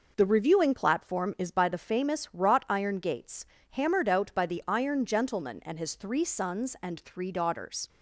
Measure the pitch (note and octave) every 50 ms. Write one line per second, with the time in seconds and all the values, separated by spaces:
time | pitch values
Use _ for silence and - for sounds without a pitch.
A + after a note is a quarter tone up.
0 | _ _ _ - G3+ F#3+ A3 A3 G3+ C#4+ F#4+ G4+ E4+ C#4 B3+ - - D#3 D#3+ F3
1 | - - F3+ F3+ F3+ G3+ - - F3+ E3+ _ F#3 F3+ F3+ F3+ E3+ - - A3 A#3+
2 | C#4 C#4+ D4+ D#4 - - - E3+ F#3 G3 A#3 C4 - - G3+ G3 G3+ G3+ G3+ F#3+
3 | - F3+ C#3 A#2 - - - - - _ _ _ _ _ - B3+ C#4 D#4+ F#4 F#4+
4 | E4+ G#3 F3+ F#3+ G3+ - _ G3 F3+ E3 F3 E3+ - - G3 A#3 C4 C#4+ D4 C#4
5 | B3 - A3 G#3+ B3+ B3+ A#3 F#3+ D3 B2+ A2 - - D#3+ E3 D#3+ E3 D#3 - _
6 | - G3 A#3+ D4 F4 - - - G3 F3+ F3+ G3+ B3+ C4 - - - F3+ E3+ D#3+
7 | _ - - F#3 F#3 F#3+ F3 F3+ E3+ E3+ E3 - F2+ - - - - _ _ _